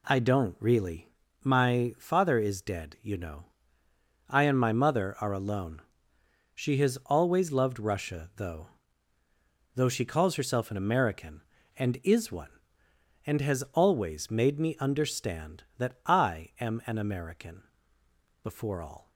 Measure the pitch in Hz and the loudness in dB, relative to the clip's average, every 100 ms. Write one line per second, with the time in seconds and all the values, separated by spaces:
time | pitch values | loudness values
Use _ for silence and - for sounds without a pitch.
0 | - - 120 131 110 - 107 117 92 82 | 2 2 4 4 2 0 2 2 2 -8
1 | - _ _ _ 135 127 123 123 120 - | -14 _ _ _ 0 2 4 2 0 -6
2 | - 170 185 120 104 98 - 87 78 - | -2 2 4 2 2 -4 -6 -8 -10 -14
3 | 104 98 85 73 85 _ _ _ _ _ | -8 -8 -8 -12 -18 _ _ _ _ _
4 | _ _ _ 139 147 135 117 113 147 127 | _ _ _ 2 4 4 4 4 2 2
5 | 95 - 104 98 98 104 85 80 _ _ | -2 -4 -4 -4 -4 -4 -6 -12 _ _
6 | _ _ _ _ _ - - 139 139 127 | _ _ _ _ _ -10 -2 2 0 0
7 | - 147 175 180 175 131 131 120 107 98 | 0 2 4 2 2 2 0 0 -2 -2
8 | - 87 85 - 95 80 82 _ _ _ | -4 -10 -12 -10 -8 -8 -16 _ _ _
9 | _ _ _ _ _ _ _ 123 127 120 | _ _ _ _ _ _ _ 0 0 0
10 | 120 151 185 151 131 123 - 101 98 120 | -2 2 0 0 -2 -2 -2 -4 0 2
11 | 120 95 80 78 _ _ _ - 127 123 | 2 0 -12 -18 _ _ _ -4 -2 0
12 | 185 233 220 87 73 _ _ _ _ _ | 2 2 2 -10 -12 _ _ _ _ _
13 | _ _ - 147 139 135 139 - 190 151 | _ _ -2 -2 0 -2 0 4 4 4
14 | 87 78 - 113 127 143 160 - 139 143 | -2 -6 -4 2 2 2 -4 -2 -2 0
15 | 147 - 107 82 76 - _ - 123 - | -2 -4 -6 -8 -10 -16 _ -6 -6 -4
16 | - 180 117 80 82 - 117 113 - 110 | 2 2 2 -2 -14 -8 -6 -4 -6 -4
17 | 104 95 82 82 85 90 _ _ _ _ | -4 -6 -10 -14 -18 -18 _ _ _ _
18 | _ _ _ _ 110 - 110 92 76 67 | _ _ _ _ -12 -8 -8 -6 -10 -16
19 | _ | _